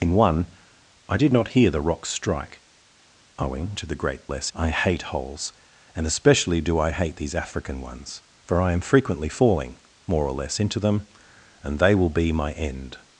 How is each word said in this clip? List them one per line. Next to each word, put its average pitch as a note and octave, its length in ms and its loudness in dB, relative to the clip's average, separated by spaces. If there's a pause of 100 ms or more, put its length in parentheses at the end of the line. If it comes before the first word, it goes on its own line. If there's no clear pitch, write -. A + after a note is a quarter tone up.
In E2+ 120 2
one F2+ 340 4 (600)
I G2+ 80 0
did C3 160 4
not A#2+ 180 2
hear A#2+ 200 6
the D2+ 120 0
rocks E2 280 -2
strike, - 540 -6 (720)
owing C#2+ 380 -6
to - 100 -10
the D2+ 120 -6
great C2+ 320 -6
less. C#2 280 -6
I E2 140 0
hate E2 360 0
holes, C#2 500 -8 (420)
and D#2+ 100 -2
especially F2 540 2
do E2 180 0
I D#2+ 140 0
hate D#2+ 240 -4
these D2 200 -8
African D2 440 -6
ones, B1+ 420 -14 (240)
for F2 140 2
I F2+ 140 2
am F2 80 0
frequently F2 480 2
falling, D2+ 480 0 (280)
more D#2 200 2
or C2+ 80 -2
less, C#2 260 -6
into G2+ 200 -2
them, G#2 280 0 (560)
and D2 160 -4
they G2 160 6
will F2+ 140 4
be E2 240 0
my D2+ 180 -2
end. C2+ 460 -8 (220)